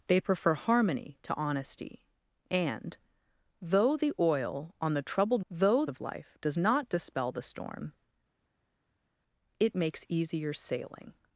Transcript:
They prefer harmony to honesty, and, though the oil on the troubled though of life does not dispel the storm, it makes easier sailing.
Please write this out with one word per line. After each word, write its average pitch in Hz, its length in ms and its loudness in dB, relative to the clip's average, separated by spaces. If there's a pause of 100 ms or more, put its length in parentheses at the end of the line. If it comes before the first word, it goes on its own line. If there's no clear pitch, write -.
They 185 140 4
prefer 175 320 2
harmony 196 680 0
to - 120 -4
honesty, - 680 -4 (440)
and, 165 480 -2 (640)
though 202 360 4
the 294 220 0
oil 147 600 0
on 160 120 2
the 143 80 2
troubled 208 480 0
though 202 380 4
of 139 120 -10
life - 400 -10
does 151 160 0
not 233 320 2
dispel 131 440 -2
the 117 100 -8
storm, - 500 -8 (1700)
it 220 160 2
makes 165 340 -2
easier 160 440 -2
sailing. - 640 -8 (180)